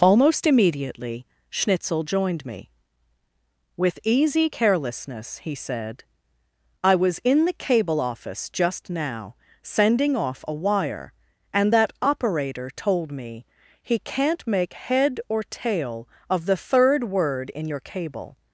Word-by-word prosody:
Almost 250 - +6
immediately 140 - +2 0.2
Schnitzel 175 -5 0
joined 175 -1 -1
me. 110 - -11 1.1
With 180 0 0
easy 300 +8 +3
carelessness 135 - -1
he 155 -3 -6
said: 115 -4 -7 0.8
"I 190 0 +8
was 180 -1 +1
in 280 +5 +5
the 355 +2 0
cable 215 - +2
office 115 -6 -5
just 180 +1 -1
now, 125 - -5 0.3
sending 235 +7 +3
off 130 - -3
a 155 - -3
wire, 200 +6 -2 0.4
and 200 +2 +3
that 225 -1 +4
operator 145 - -1
told 175 0 -1
me 120 -4 -10 0.4
he 235 -1 0
can't 290 +8 -2
make 190 -6 0
head 260 +1 +1
or 220 0 -1
tail 145 - -4 0.2
of 180 -2 0
the 195 -1 +3
third 255 +5 +4
word 145 - -1
in 155 +1 -5
your 150 -2 -4
cable." 155 -4 -8
180 Hz, 130 wpm, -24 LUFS, 135-230 Hz, 1.1 s, I